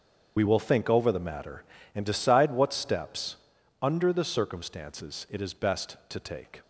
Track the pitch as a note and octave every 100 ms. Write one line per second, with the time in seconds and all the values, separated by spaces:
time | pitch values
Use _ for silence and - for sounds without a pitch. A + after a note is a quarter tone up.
0 | _ _ _ A2 G#2 G#2+ - B2+ G#2 A#2
1 | A#2 F#2 F2 D2 C#2+ C#2+ - - - G#2
2 | G#2 G2+ - B2 D3+ B2 C3+ - - F#2+
3 | D2+ - - - _ _ _ _ C3+ E3
4 | F3+ F3 E3+ - G2+ F2+ - F#2 D2 -
5 | D2+ - - G2+ G2 - G2+ F2+ - -
6 | _ - - D#2 B1+ -